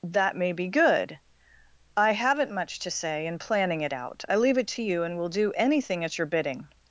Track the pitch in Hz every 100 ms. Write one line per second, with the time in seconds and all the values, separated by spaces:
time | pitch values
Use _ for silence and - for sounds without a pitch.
0 | 175 196 190 - 180 175 185 269 320 180
1 | - 156 _ _ _ - - _ _ -
2 | 214 208 247 285 277 196 170 - 180 -
3 | 165 151 160 165 - 214 185 160 147 131
4 | 123 - - 202 254 262 233 - 220 175
5 | 170 175 175 185 214 - 247 302 - 175
6 | 165 - 156 165 147 127 143 _ _